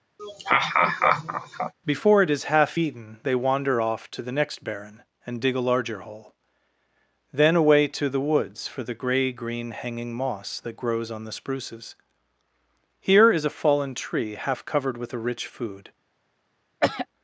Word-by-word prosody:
Before 195 +7 +5
it 180 - 0
is 145 -2 0
half 150 +2 +3
eaten 120 -10 -4
they 130 -2 +1
wander 135 0 +1
off 115 0 -3
to - - -8
the 125 +1 -8
next 150 +2 -2
barren 105 +2 -9 0.2
and 120 -1 -7
dig 130 +1 +1
a 130 - -1
larger 125 -4 0
hole; 105 +1 -16 1.0
then 150 +4 +5
away 150 -3 +6
to 145 +1 -2
the 135 0 -2
woods 135 -8 -1
for 130 - -7
the 120 0 -6
gray 130 +2 0
green 120 -1 -7
hanging 120 0 -7
moss 120 -5 -5
that 115 - -9
grows 115 -2 -3
on 110 0 -8
the 110 - -11
spruces. 120 -3 -8 1.0
Here 210 +4 +7
is 160 -6 0
a 150 - +1
fallen 145 -3 +1
tree 110 -3 -4
half 130 +4 -4
covered 135 -4 -2
with 120 +1 -9
a 120 - -4
rich 120 +1 -4
food. 100 -5 -10
125 Hz, 155 wpm, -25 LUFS, 115-145 Hz, 1.0 s, Here